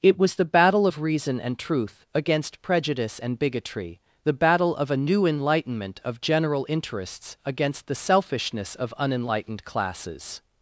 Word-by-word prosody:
It 190 Hz, 0 st, +8 dB
was 190 Hz, -1 st, +4 dB
the 185 Hz, -4 st, 0 dB
battle 185 Hz, +5 st, +7 dB
of 170 Hz, -5 st, +1 dB
reason 150 Hz, -5 st, -1 dB
and 125 Hz, 0 st, -5 dB
truth 125 Hz, -11 st, -3 dB
against 155 Hz, 0 st, 0 dB
prejudice 150 Hz, -, -1 dB
and 120 Hz, 0 st, -5 dB
bigotry, 115 Hz, -, -4 dB, 0.3 s
the 150 Hz, -3 st, +2 dB
battle 170 Hz, +1 st, +5 dB
of 145 Hz, 0 st, -2 dB
a 140 Hz, -, +2 dB
new 185 Hz, +8 st, +3 dB
enlightenment 140 Hz, -, 0 dB
of 120 Hz, -1 st, -7 dB
general 155 Hz, -3 st, +1 dB
interests 115 Hz, -, -5 dB
against 140 Hz, +1 st, -3 dB
the 140 Hz, -, -3 dB
selfishness 135 Hz, -, 0 dB
of 125 Hz, -3 st, -5 dB
unenlightened 115 Hz, -6 st, -2 dB
classes. 90 Hz, -3 st, -6 dB
145 Hz, 155 wpm, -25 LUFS, 120-160 Hz, 0.3 s, It